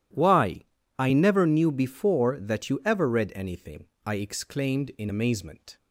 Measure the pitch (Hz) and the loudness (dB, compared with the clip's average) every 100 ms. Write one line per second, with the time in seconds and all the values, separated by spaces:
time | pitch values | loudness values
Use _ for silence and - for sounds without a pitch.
0 | _ - 180 180 104 - _ _ _ - | _ 0 4 4 2 -4 _ _ _ -4
1 | 131 135 190 196 170 151 165 131 131 - | 2 4 4 4 4 4 2 0 -4 0
2 | 208 165 120 139 101 110 - 139 208 214 | 0 2 0 -2 -4 -4 -2 -2 0 0
3 | 143 117 104 98 95 90 - 76 - _ | 0 0 -2 -4 -8 -8 -14 -18 -20 _
4 | 104 104 101 - - 143 135 135 135 - | -8 -6 -6 -10 -8 -4 -2 -2 -4 -8
5 | 104 101 120 113 90 73 - - _ | -6 -2 -2 -2 -6 -18 -20 -20 _